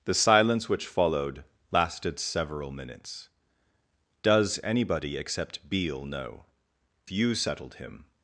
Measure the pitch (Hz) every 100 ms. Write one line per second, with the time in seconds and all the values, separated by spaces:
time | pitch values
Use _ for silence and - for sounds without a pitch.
0 | - 90 - 110 113 117 - 98 - -
1 | 85 76 71 69 - _ _ 87 85 -
2 | 90 78 - 87 76 76 69 67 64 57
3 | - - - _ _ _ _ _ _ _
4 | _ _ 107 107 101 - 104 117 101 82
5 | 71 69 - - 82 - - 95 85 67
6 | 71 69 62 52 - _ _ _ _ _
7 | - 95 120 110 - 71 64 - 60 52
8 | - _